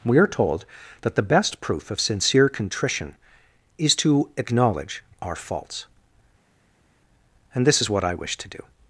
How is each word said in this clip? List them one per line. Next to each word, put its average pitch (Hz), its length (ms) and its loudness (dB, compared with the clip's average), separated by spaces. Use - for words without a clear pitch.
We 120 140 4
are 196 100 6
told 92 380 -2
that 117 140 -4
the 98 140 0
best 190 300 2
proof - 300 -6
of 101 120 -6
sincere 135 500 2
contrition 98 680 -6
is 151 180 2
to 147 420 2
acknowledge 117 680 0
our 87 140 -6
faults; - 500 -10
and 127 120 2
this 147 160 4
is - 100 -2
what 98 140 0
I 87 100 -2
wish 80 240 -8
to - 100 -16
do. - 120 -14